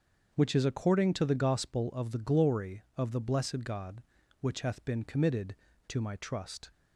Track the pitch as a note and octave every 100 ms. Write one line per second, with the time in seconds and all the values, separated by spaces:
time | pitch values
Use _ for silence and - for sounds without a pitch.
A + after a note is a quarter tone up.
0 | _ _ _ - C#3+ C#3 C3+ - F3 F#3
1 | F#3+ F3+ C#3+ C3+ C3+ C3 - B2+ A#2+ B2+
2 | A#2 A#2 A2 D3+ D#3 A2+ F#2+ F#2+ _ -
3 | B2 A#2+ A2+ C3+ C3 C3 A#2+ G#2 F#2+ G#2+
4 | - _ _ _ C3 - C3 - - A#2
5 | A2 C#3 D#3+ A#2+ G2 - _ _ - B2+
6 | A2 G2+ - A2+ F#2 - - _ _